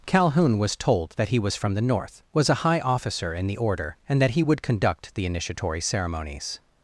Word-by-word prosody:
Calhoun 175 - +4
was 105 -1 0
told 85 -1 0
that 110 - 0
he 125 - +3
was 100 -3 -1
from 105 -1 -2
the 105 - -1
North, 125 +1 -1
was 155 -3 +4
a - - +2
high 165 0 +4
officer 125 - -2
in 90 +3 -3
the 100 +2 -4
order, 110 -6 -2
and 140 -1 +2
that 130 - +5
he 165 0 +2
would 155 -3 +2
conduct 115 -6 -1
the 95 - -2
initiatory 85 -1 -4
ceremonies. 80 -5 -3
110 Hz, 210 wpm, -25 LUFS, 90-140 Hz, -, that